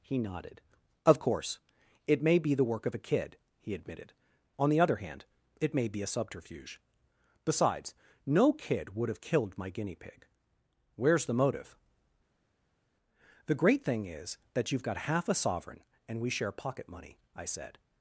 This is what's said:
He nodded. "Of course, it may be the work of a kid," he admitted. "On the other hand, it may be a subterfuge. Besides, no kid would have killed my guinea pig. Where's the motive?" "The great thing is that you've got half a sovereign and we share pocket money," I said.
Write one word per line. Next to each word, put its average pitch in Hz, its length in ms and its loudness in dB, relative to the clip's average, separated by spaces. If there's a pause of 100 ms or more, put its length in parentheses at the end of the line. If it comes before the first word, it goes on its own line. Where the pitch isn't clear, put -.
He 135 160 -4
nodded. 95 440 -6 (440)
"Of 156 140 8
course, - 400 -2 (480)
it 147 140 2
may 160 180 6
be 151 160 2
the 135 80 4
work 117 240 -2
of 104 80 -2
a 110 100 -10
kid," 104 320 -2 (220)
he 104 160 -6
admitted. - 380 -14 (440)
"On 143 120 4
the 151 100 4
other 156 180 4
hand, 82 280 -12 (340)
it 156 140 -2
may 131 140 2
be 104 140 -6
a 98 60 -4
subterfuge. - 720 -8 (680)
Besides, 110 480 2 (320)
no 208 280 6
kid 92 420 -4
would 113 140 -2
have 107 120 -6
killed 117 360 0
my 95 120 -6
guinea 95 260 -6
pig. - 300 -18 (680)
Where's 151 300 2
the 120 80 0
motive?" 131 420 0 (1700)
"The 151 100 2
great 220 300 4
thing 113 200 0
is 80 320 -10 (160)
that - 200 -2
you've 123 100 -2
got - 240 -4
half 165 220 0
a 196 60 0
sovereign - 500 -4 (240)
and 113 100 -6
we 123 100 -2
share 110 220 -2
pocket - 380 -10
money," - 300 -16 (140)
I 85 120 -12
said. 67 320 -10 (240)